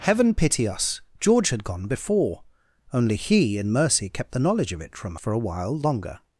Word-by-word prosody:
Heaven 225 +4 +4
pity 145 - +2
us! 95 -3 -1 0.2
George 220 - +4
had 115 -4 -4
gone 95 -3 -8
before 195 - -1 0.5
only 115 -4 +1
He 110 - +2
in 100 +1 -3
mercy 125 -6 +3
kept - - -8
the 125 - -3
knowledge 185 - +1
of 85 - -10
it - - -15
from 95 -5 -10
for 105 +7 -5
a - - +1
while 100 - -4
longer. 145 - -3
115 Hz, 195 wpm, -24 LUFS, -, 0.5 s, Heaven